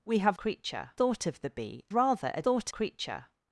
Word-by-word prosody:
We 225 0 +3
have 205 0 +4
creature 210 0 -4
thought 250 -5 +2
of 165 -6 -3
the 140 - -5
bee 115 -5 -9
rather 255 +2 +4
a - - -3
thought 250 -3 +2
creature. 215 -3 -4
215 Hz, 190 wpm, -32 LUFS, 190-250 Hz, -, have